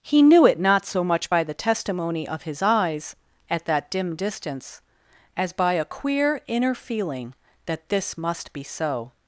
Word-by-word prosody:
He 295 0 +4
knew 315 +3 +10
it - - +5
not 195 +1 +4
so 180 -2 -1
much 170 -1 0
by 170 -2 +3
the 155 -2 -7
testimony 170 -5 -2
of 160 -3 -7
his 155 +1 -7
eyes 185 -8 +1 0.3
at 170 -1 -2
that 150 -3 -1
dim 185 -3 -3
distance 160 -8 -7 0.5
as 185 0 -2
by 180 -1 +1
a 160 -3 0
queer, 285 - -1
inner 250 +2 0
feeling 160 - -6 0.3
that 160 -1 -6
this 200 -4 -2
must 165 +1 -5
be 140 - -9
so. 140 -5 -5
175 Hz, 175 wpm, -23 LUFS, 160-210 Hz, 0.5 s, knew